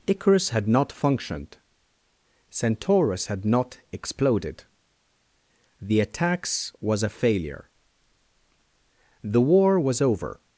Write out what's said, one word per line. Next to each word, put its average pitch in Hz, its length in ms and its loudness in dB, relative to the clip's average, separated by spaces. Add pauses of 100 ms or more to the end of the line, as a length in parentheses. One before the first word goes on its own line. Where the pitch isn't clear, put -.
Icarus 196 420 2
had 110 180 -2
not 127 240 2
functioned. 117 640 -4 (920)
Centaurus 117 760 0
had 98 180 -6
not 120 340 0 (120)
exploded. - 720 -2 (1160)
The 107 200 2
attacks - 800 -4
was 107 220 -2
a 107 60 -2
failure. 92 600 -2 (1500)
The 110 180 2
war 190 380 4
was 135 220 0
over. 98 400 -2 (160)